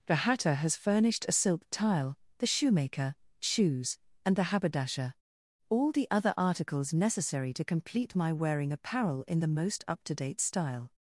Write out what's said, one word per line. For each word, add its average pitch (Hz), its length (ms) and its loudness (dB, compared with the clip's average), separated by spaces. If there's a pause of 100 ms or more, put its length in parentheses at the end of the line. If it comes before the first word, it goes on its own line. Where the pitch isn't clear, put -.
The 175 80 4
hatter 196 400 2
has 156 200 0
furnished 214 520 2
a 185 40 0
silk 175 380 2
tile, 156 480 0 (220)
the 240 80 0
shoemaker, 143 680 2 (240)
shoes, 139 600 0 (260)
and 190 100 4
the 180 140 0
haberdasher 139 680 -2 (540)
all 277 240 2
the 277 180 0
other 202 240 2
articles 156 580 0
necessary 156 600 0
to 156 100 -6
complete 233 500 -4
my 165 200 0
wearing 151 400 0
apparel 151 520 -4
in 165 140 0
the 160 80 0
most 160 400 -2
up 170 160 -8
to - 100 -6
date 139 280 -6
style. 127 500 -4 (140)